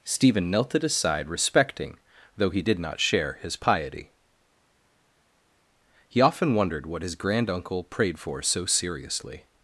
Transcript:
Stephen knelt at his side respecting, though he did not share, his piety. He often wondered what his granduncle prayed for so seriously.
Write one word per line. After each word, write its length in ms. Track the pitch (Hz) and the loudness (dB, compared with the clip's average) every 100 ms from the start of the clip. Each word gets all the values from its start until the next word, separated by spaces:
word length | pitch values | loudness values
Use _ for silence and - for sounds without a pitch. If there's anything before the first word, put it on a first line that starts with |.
Stephen 460 | - - 131 104 87 | -6 4 6 6 0
knelt 260 | 101 131 | 0 0
at 60 | 160 | 0
his 140 | 156 | 0
side 340 | - 87 76 73 | 0 0 -2 -4
respecting, 680 | 85 - - 127 - 69 - _ - - - | -2 2 4 2 -2 -10 -12 _ -20 -20 -2
though 120 | 98 | 0
he 120 | 95 | 2
did 200 | 87 90 | 0 0
not 200 | 80 - | -2 -4
share, 400 | - 95 73 - | 0 2 0 -6
his 160 | 87 - | -10 -2
piety. 540 | - 92 71 73 - _ _ _ _ _ _ _ _ _ _ _ _ _ _ _ _ _ _ _ _ | 2 2 0 -10 -16 _ _ _ _ _ _ _ _ _ _ _ _ _ _ _ _ _ _ _ _
He 120 | 139 | 4
often 340 | 139 - 170 | 4 4 2
wondered 320 | 110 95 78 78 | 2 2 -2 -6
what 160 | 82 | -6
his 120 | 90 | -6
granduncle 680 | 82 98 110 110 90 - 92 | -4 0 0 0 -4 -4 -6
prayed 340 | 87 - 101 78 | -6 -2 -2 -2
for 240 | - 69 | -8 -4
so 240 | - - 87 | -2 -2 0
seriously. 760 | - 87 76 69 - - - _ _ | -2 -2 -8 -8 -8 -8 -16 _ _